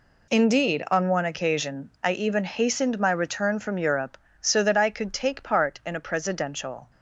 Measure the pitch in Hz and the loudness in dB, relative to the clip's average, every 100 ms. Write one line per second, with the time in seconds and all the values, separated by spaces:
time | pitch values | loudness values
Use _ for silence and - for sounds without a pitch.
0 | _ _ _ 226 226 254 254 151 - 185 | _ _ _ 4 6 4 2 0 2 2
1 | 185 180 170 160 170 156 147 139 143 _ | 4 2 0 -2 0 0 -2 -8 -12 _
2 | 180 180 214 208 185 - 240 - 262 220 | -4 0 0 0 -2 -2 -2 0 -2 2
3 | 196 175 170 - 202 214 208 190 160 139 | 0 0 -2 -2 -2 -2 -4 -2 0 0
4 | 135 - _ _ - 214 208 208 214 - | -2 -10 _ _ -2 2 2 4 2 0
5 | 208 - 262 277 - 196 - - 175 170 | -8 -2 -4 -4 0 2 2 -2 -8 -8
6 | - 165 175 185 143 143 135 117 120 _ | -4 -4 -4 -4 -4 -6 -10 -12 -16 _